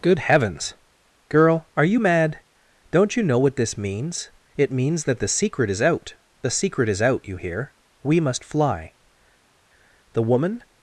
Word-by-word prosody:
Good 185 Hz, +2 st, +4 dB
Heavens! -, -, +2 dB, 0.6 s
girl, 160 Hz, +1 st, +5 dB
are 145 Hz, -, +5 dB
you 220 Hz, +10 st, +3 dB
mad? 165 Hz, -8 st, +3 dB, 0.5 s
Don't 200 Hz, +7 st, +4 dB
you 240 Hz, -, +2 dB
know 130 Hz, -11 st, +2 dB
what 135 Hz, +2 st, +2 dB
this 115 Hz, -4 st, -1 dB
means? 105 Hz, -, -6 dB, 0.2 s
It 140 Hz, -2 st, +1 dB
means 140 Hz, +5 st, -1 dB
that 135 Hz, -5 st, -1 dB
the 105 Hz, -, -2 dB
secret 130 Hz, -, 0 dB
is 95 Hz, -, -3 dB
out -, -, +1 dB, 0.3 s
the 130 Hz, -, -3 dB
secret 140 Hz, -, 0 dB
is 105 Hz, -1 st, -1 dB
out, 130 Hz, -1 st, +1 dB
you 95 Hz, -, -9 dB
hear! 95 Hz, +10 st, -8 dB, 0.3 s
We 155 Hz, +5 st, +2 dB
must 130 Hz, -5 st, -2 dB
fly!" 135 Hz, -, -2 dB, 1.2 s
The 115 Hz, -, +1 dB
woman 170 Hz, -, 0 dB
140 Hz, 165 wpm, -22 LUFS, 115-165 Hz, 1.2 s, girl